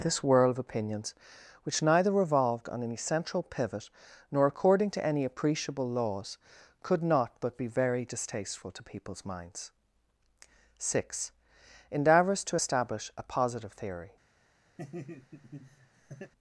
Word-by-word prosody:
This 165 -3 0
whirl 130 -2 +7
of 125 - -2
opinions, 110 -4 -5 0.5
which - - -1
neither 170 +6 +6
revolved 140 -12 +2
on 115 - -6
any 115 0 -5
central 165 - -2
pivot 105 -9 -6 0.4
nor 140 0 +5
according 195 +8 +4
to - - -4
any 150 -2 +1
appreciable 140 0 -2
laws, 115 -5 -4 0.4
could 180 -2 0
not 145 -9 +2
but 125 - -5
be 125 - -4
very 125 +1 0
distasteful - - -7
to - - -17
people's - - -13
minds. 90 -2 -10 1.1
Six. - - -2 0.6
ENDEAVOURS 170 +6 +5
TO 170 - -2
ESTABLISH 120 -9 -1
A - - -10
POSITIVE 120 -5 -3
THEORY. 90 -6 -10
130 Hz, 120 wpm, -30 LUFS, 115-160 Hz, 1.1 s, whirl